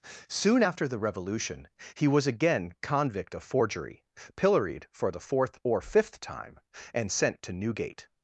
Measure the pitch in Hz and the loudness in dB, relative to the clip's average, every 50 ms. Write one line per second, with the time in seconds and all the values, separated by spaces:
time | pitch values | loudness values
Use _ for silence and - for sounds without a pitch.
0 | - - - - - _ - - - 202 233 262 220 185 - - 170 131 127 107 | -18 -18 -18 -18 -14 _ -6 2 4 6 6 6 4 4 2 0 -2 -2 0 0
1 | 104 107 92 98 87 95 107 113 - - - 69 - - _ _ - - - - | -2 -2 -2 -2 -4 -2 -2 -2 -4 -6 -8 -10 -14 -20 _ _ -20 -20 -2 2
2 | 151 143 139 147 135 143 117 107 156 170 156 110 87 87 87 _ - - 147 139 | 2 4 4 4 4 2 0 2 2 2 2 2 -2 -4 -8 _ -4 -2 0 0
3 | 147 135 101 95 87 - - 85 - - - 127 113 107 - 90 73 55 - _ | 0 0 -2 -4 -6 -6 -12 -14 -8 -2 2 2 2 2 0 -8 -8 -10 -14 _
4 | _ _ _ - - - _ - 185 196 208 156 107 85 - - - _ _ - | _ _ _ -20 -20 -20 _ 0 2 4 4 4 2 -2 -6 -10 -12 _ _ -2
5 | 120 98 85 87 - - 139 131 131 127 - - _ 123 117 95 - - - 214 | -2 -2 -2 -4 -6 -2 0 0 0 0 -2 -6 _ 0 0 0 -2 4 2 2
6 | 214 - - - - - - - - - - - _ _ _ - - - - 120 | 2 2 -8 -14 -12 -12 -10 -10 -12 -14 -16 -20 _ _ _ -20 -18 -6 -4 -4
7 | 113 98 - - 156 127 90 _ - - 92 90 101 117 110 131 143 143 - - | -2 -2 0 0 0 0 0 _ -10 -10 -8 -4 -4 -4 -2 -4 -6 -8 -8 -16
8 | - _ _ _ | -20 _ _ _